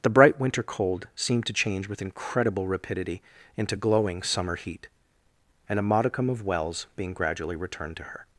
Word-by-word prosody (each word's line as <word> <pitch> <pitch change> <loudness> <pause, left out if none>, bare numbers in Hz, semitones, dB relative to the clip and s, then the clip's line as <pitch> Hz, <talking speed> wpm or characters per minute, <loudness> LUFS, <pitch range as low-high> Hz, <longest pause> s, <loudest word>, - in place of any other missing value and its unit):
The - - +5
bright 135 +5 +10
winter 130 -2 0
cold 90 -4 -2
seemed 120 -3 +1
to 115 - -1
change 95 -2 +1
with 100 -1 -8
incredible 100 +1 -1
rapidity 95 -1 -4 0.3
into 110 0 -2
glowing 105 -4 +2
summer 90 -2 0
heat, - - -11 0.8
and 105 - 0
a - - +1
modicum 115 +5 +2
of 115 -5 -4
wells 85 -3 -2
being 95 -3 -5
gradually 85 -1 -3
returned 80 -2 -8
to - - -12
her. - - -13
100 Hz, 170 wpm, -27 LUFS, 90-110 Hz, 0.8 s, bright